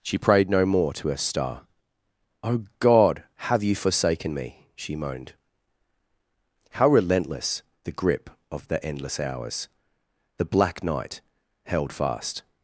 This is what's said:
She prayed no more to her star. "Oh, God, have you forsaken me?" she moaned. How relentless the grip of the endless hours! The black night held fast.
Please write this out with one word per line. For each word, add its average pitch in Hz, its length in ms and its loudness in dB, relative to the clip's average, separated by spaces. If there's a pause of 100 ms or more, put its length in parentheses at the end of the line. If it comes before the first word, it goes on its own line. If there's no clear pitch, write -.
She - 160 -4
prayed 101 320 4
no 95 160 4
more 92 280 2
to - 160 -4
her 69 80 -2
star. 65 440 -6 (800)
"Oh, 113 220 -4 (140)
God, 113 440 6 (260)
have 117 140 2
you 104 120 2
forsaken 87 580 0
me?" 65 420 -10
she - 200 -10
moaned. 67 380 -8 (1400)
How 127 160 4
relentless 90 760 2 (220)
the - 80 -8
grip - 380 -2 (220)
of 73 160 -10
the 80 160 -4
endless 69 360 -8
hours! 64 480 -8 (680)
The 82 80 -2
black 92 380 0
night 76 360 -6 (460)
held 73 280 -2
fast. - 540 -6 (180)